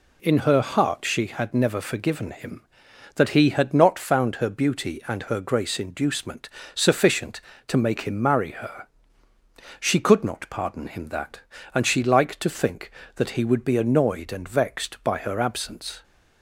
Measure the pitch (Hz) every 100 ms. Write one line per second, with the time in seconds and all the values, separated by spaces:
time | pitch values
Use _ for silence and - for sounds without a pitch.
0 | _ _ 165 151 139 139 - - 135 -
1 | - - 107 - 117 123 123 104 - 110
2 | 156 156 90 - - - _ _ - -
3 | - - 139 147 147 131 135 147 175 -
4 | - 135 120 - 110 101 139 127 - -
5 | - 104 - 107 95 120 95 - 92 90
6 | 143 - - - - - - - - -
7 | 185 - - - - - - 135 117 110
8 | - 104 127 139 85 - - - - _
9 | _ _ _ _ _ - - - - 165
10 | - 214 104 85 - - 92 - 76 90
11 | 78 78 73 - _ - - 127 127 131
12 | 123 127 - - 170 - - - - -
13 | - - - - 117 120 135 120 113 139
14 | 127 87 82 95 92 123 123 - - -
15 | - 92 107 98 120 - - 110 - -
16 | _ _ _ _